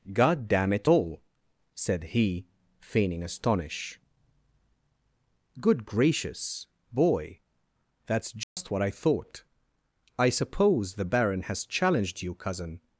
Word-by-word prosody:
God 120 - +3
damn 95 0 +3
it 105 +8 0
all," 90 - +4 0.5
said 90 -4 -2
he, 95 -6 +1 0.3
feigning 90 -6 -1
astonish' 90 -2 -2 1.6
Good 215 - +3
gracious, 145 +9 0 0.2
boy! - - +1 0.7
that's 110 +2 -2
just 120 +11 -8
what 100 -1 -1
I 100 0 0
thought. - - -1 0.8
I 125 0 +6
suppose 150 - +2
the 100 -3 -4
Baron 100 -2 +1
has 95 0 -3
challenged 110 - +1
you, 90 -1 -6
cousin 85 -3 -7
100 Hz, 110 wpm, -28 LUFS, 95-125 Hz, 1.6 s, I